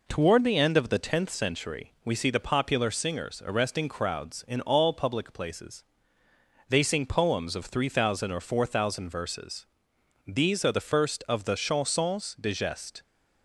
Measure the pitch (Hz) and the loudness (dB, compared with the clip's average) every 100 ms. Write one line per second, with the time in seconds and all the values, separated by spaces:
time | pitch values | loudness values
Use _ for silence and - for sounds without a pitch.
0 | _ - 156 233 240 180 151 160 120 101 | _ 4 6 8 6 4 4 4 2 -2
1 | - 160 185 - 98 85 - 71 - _ | 2 0 0 -2 -2 -2 -8 -10 -12 _
2 | 120 113 135 117 - 143 - 135 120 - | -4 0 0 0 0 0 2 0 0 -2
3 | 160 147 71 - - 104 127 165 151 - | -4 -4 -8 -10 -4 0 0 0 -4 -2
4 | 101 78 76 - - 123 - 139 160 160 | -2 -2 -8 -14 -6 -6 2 4 4 2
5 | 131 117 - - 85 - 82 - _ _ | -2 -2 -6 -8 -8 -8 -14 -18 _ _
6 | _ _ _ _ _ _ _ 135 147 156 | _ _ _ _ _ _ _ 4 4 0
7 | 131 - 170 104 85 92 - 127 131 - | 2 2 2 0 -2 -6 -4 -2 0 2
8 | 110 98 101 87 - 120 120 113 107 98 | 2 0 -2 -4 0 0 2 2 0 -2
9 | 90 85 87 - - - _ _ _ _ | -6 -6 -6 -8 -10 -14 _ _ _ _
10 | _ _ - 98 170 202 143 107 - 151 | _ _ -6 0 2 2 2 0 2 2
11 | 151 - - 117 95 98 - 151 139 - | 2 -4 -2 -2 0 -2 0 0 0 0
12 | 170 202 - - 107 98 92 - - - | -2 -2 -8 -6 -4 -2 -4 -4 -12 -16
13 | _ _ _ _ | _ _ _ _